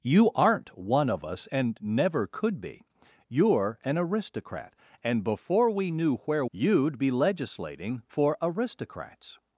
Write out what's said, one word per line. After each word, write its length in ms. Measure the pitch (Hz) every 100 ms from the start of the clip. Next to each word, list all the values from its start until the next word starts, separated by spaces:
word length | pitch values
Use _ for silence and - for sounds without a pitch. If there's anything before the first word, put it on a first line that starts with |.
You 280 | 123 170 226
aren't 420 | - 185 214 -
one 360 | - 95 135 139
of 120 | 92
us 220 | 78 90 -
and 260 | 135 123 110
never 460 | 104 113 180 156
could 340 | 98 - 226 165
be. 220 | 87 55 _ _ _ _ _
You're 480 | 123 214 131 98 110
an 140 | 131 156
aristocrat, 760 | 170 208 - 113 - 80 - _ _ _
and 220 | 120 117
before 440 | 101 107 - 190 240
we 220 | 196 190
knew 260 | 160 165 120
where 260 | - 151 127
you'd 480 | 95 156 190 143 127
be 100 | 135
legislating 960 | 127 165 180 123 - 80 71 98 123 _
for 300 | - 143 151
aristocrats. 1000 | 170 170 240 - - 87 67 - - - _